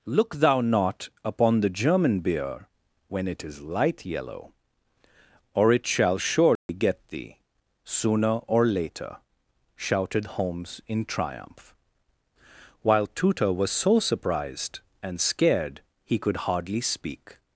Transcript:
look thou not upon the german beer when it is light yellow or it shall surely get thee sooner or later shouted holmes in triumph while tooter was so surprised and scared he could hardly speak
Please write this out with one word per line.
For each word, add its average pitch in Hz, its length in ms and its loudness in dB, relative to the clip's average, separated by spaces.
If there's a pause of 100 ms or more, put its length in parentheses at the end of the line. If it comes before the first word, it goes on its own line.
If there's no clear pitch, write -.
look 156 300 0
thou 143 260 4
not 107 480 0 (140)
upon 113 380 2
the 101 80 2
german 117 520 2
beer 73 460 -4 (400)
when 95 200 -4
it 87 160 -8
is 73 180 -12
light 98 440 -4
yellow 65 460 -10 (1000)
or 107 180 6
it 120 140 2
shall 95 320 2
surely 143 560 2
get 95 360 -2
thee 62 280 -12 (460)
sooner 110 640 0
or 117 180 4
later 92 520 -4 (580)
shouted 104 500 -2
holmes 87 600 -6
in 110 180 -4
triumph - 680 -8 (1040)
while 107 240 4
tooter 143 460 0
was 95 200 0
so 220 280 4
surprised 73 800 -4 (240)
and 92 180 -6
scared 87 600 0 (220)
he 117 140 -2
could 101 200 -2
hardly 92 440 -4
speak - 560 -8 (180)